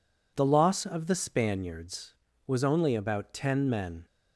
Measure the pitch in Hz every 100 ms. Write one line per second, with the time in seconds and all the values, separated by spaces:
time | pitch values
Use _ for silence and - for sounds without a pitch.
0 | _ _ _ - 139 147 170 190 185 165
1 | 160 165 - 135 110 95 92 82 87 -
2 | - _ _ _ - 127 139 160 160 113
3 | 101 104 - - 139 135 139 110 90 85
4 | 82 _ _